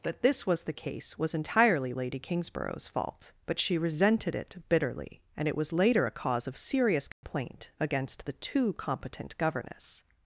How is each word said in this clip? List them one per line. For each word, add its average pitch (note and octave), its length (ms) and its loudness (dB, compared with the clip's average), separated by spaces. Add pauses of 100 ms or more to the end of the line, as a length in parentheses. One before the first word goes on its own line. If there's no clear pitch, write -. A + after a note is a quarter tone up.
That E3 200 -2
this C4+ 240 4
was F3 160 2
the D#3 100 -6
case - 460 -8
was D#3+ 160 0
entirely D#3 580 4
Lady B2+ 240 -2
Kingsborough's - 720 -4
fault, - 460 -4 (120)
but - 140 -2
she - 180 0
resented E3+ 560 2
it - 240 -8 (100)
bitterly, D3+ 540 0 (160)
and D3+ 100 0
it D3 80 0
was D3+ 160 0
later E3+ 360 4
a G#2+ 40 -2
cause B2 360 -2
of C3 100 -6
serious A3+ 500 2
complaint - 720 -8
against C#3 460 -2
the C3+ 80 -6
too B3 400 0
competent - 640 -6
governess. - 680 -4 (220)